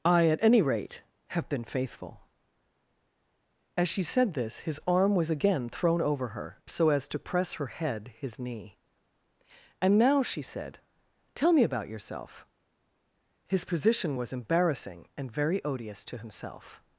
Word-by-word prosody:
I 170 0 +6
at 155 +5 +2
any 225 0 +8
rate 125 - -2 0.2
have - - -3
been 135 -5 -3
faithful." 130 +1 -6 1.6
As 175 0 +3
she 185 +3 0
said 240 +4 +2
this 120 -5 -4
his 155 -2 -5
arm 190 +3 +4
was 170 -3 +2
again 160 -5 +1
thrown 170 +6 +1
over 140 -6 0
her, 85 -1 -10
so 165 -2 +3
as 145 -2 +1
to 150 - -4
press 180 +3 -1
her 145 - -4
head 125 -6 -5
his 130 -4 -8
knee. 115 -6 -8 1.0
"And 190 +2 +5
now," 270 +5 +6
she - - -3
said, - - -8 0.6
"tell 340 +4 +4
me 295 -6 +7
about 125 - -2
yourself?" 110 -1 -9 1.0
His 190 -2 0
position 175 - +1
was 125 0 -4
embarrassing 130 - -1
and 130 -4 -7
very 155 - 0
odious 115 -8 -5
to 120 - -8
himself. 110 -1 -11
150 Hz, 150 wpm, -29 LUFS, 125-180 Hz, 1.6 s, any